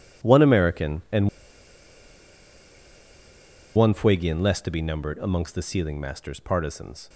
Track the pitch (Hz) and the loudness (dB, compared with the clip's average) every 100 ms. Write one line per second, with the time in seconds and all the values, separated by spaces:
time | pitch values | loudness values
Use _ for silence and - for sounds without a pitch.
0 | - _ 110 135 151 110 87 - 76 78 | -20 _ 4 6 8 6 4 0 -6 -6
1 | - 110 101 - - - - - _ - | -4 0 0 -2 -20 -20 -20 -20 _ -20
2 | - - _ _ - - _ - - - | -20 -20 _ _ -20 -20 _ -20 -20 -20
3 | _ - - _ _ - - 110 113 104 | _ -20 -20 _ _ -20 -4 2 2 2
4 | 110 95 85 80 98 90 - 82 80 78 | 2 2 0 0 0 -2 -4 -6 -4 -6
5 | 73 78 101 90 85 - - 98 80 73 | -6 -6 -4 -4 -4 -8 -6 -6 -6 -8
6 | 69 69 - 69 - 90 76 - 50 - | -10 -12 -14 -16 -4 -4 -4 -10 -18 -18
7 | - | -20